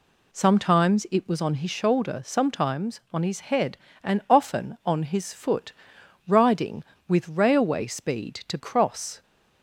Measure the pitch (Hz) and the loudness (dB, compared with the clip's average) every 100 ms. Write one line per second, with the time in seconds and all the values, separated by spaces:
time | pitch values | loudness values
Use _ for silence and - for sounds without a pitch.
0 | _ _ _ - 190 202 - 170 175 208 | _ _ _ 0 4 4 4 4 4 2
1 | - 190 - 165 160 143 170 - 214 254 | 0 -4 -2 -4 -2 -2 -4 -2 0 0
2 | 190 123 - - 269 - 139 135 214 - | -2 -8 -4 -2 -2 0 -2 -2 -6 -10
3 | _ 165 175 196 - 277 151 - _ - | _ -4 -2 -4 -4 -2 -2 -6 _ -12
4 | - 202 - 262 - - 127 - - 156 | -4 -4 4 4 4 -6 -6 -6 -2 -2
5 | 151 190 - - - 208 - _ - - | -2 -4 -6 -8 -4 -4 -4 _ -20 -20
6 | - _ - 214 240 208 151 - - _ | -20 _ 2 4 4 2 -2 -8 -14 _
7 | - 175 - 160 214 285 190 92 113 - | -2 -2 0 0 2 4 2 -2 -6 -6
8 | - 120 - - - - - 247 165 - | -6 -6 -8 -12 -10 -10 -2 0 0 -2
9 | - - _ _ _ _ | -14 -14 _ _ _ _